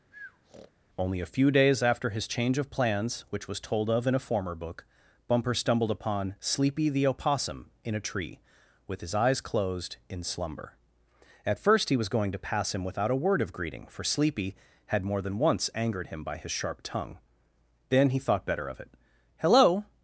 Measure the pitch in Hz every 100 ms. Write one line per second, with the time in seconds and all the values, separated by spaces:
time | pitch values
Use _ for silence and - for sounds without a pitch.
0 | _ - - _ _ - - _ _ -
1 | 92 92 87 - 139 139 135 127 120 -
2 | 117 107 - - 120 131 139 - 120 101
3 | 117 - - 101 - 101 - 110 110 113
4 | 127 127 - 113 92 82 82 - - _
5 | _ _ _ 120 123 113 - 117 110 107
6 | 110 101 95 95 - - 139 143 151 139
7 | 135 131 147 139 - 67 - _ 117 107
8 | - 101 78 - _ _ _ _ - 95
9 | 87 104 123 135 - 113 95 90 - -
10 | _ 92 85 - 85 73 - _ _ _
11 | _ _ - - - 104 202 214 - 131
12 | 104 117 101 92 - 107 101 98 92 101
13 | 107 131 170 190 92 - 82 62 - -
14 | - - 151 113 95 - - _ - 107
15 | 98 101 95 101 156 104 - 110 117 98
16 | 85 80 76 73 87 - 90 78 - 113
17 | 64 - _ _ _ _ _ _ _ 131
18 | 139 131 - 98 - 78 69 65 - _
19 | _ _ _ _ 160 247 202 190 - _